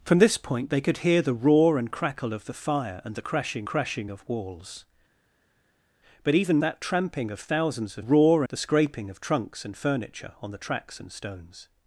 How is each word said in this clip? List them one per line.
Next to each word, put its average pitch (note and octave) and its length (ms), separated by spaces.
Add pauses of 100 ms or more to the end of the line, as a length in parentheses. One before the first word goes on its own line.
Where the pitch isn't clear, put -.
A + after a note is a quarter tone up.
From - 160
this G#3+ 180
point B2+ 320
they C#3 120
could D#3+ 180
hear E3+ 220
the B2+ 120
roar D3+ 440
and A#2 140
crackle C3+ 420
of G#2+ 120
the B2+ 80
fire B2 520
and G#2+ 100
the A2+ 60
crashing A#2+ 480
crashing G#2 500
of G2 180
walls; F#2+ 560 (1400)
but D3 100
even F3 240
that D#3+ 220
tramping E3+ 500
of G2 80
thousands D3 580
of G#2+ 80
roar, D3+ 500
the C3 80
scraping C#3+ 520
of F#2+ 100
trunks - 460
and G2+ 100
furniture - 680
on G2+ 100
the G2+ 80
tracks - 400
and F#2 120
stones. F#2 560 (180)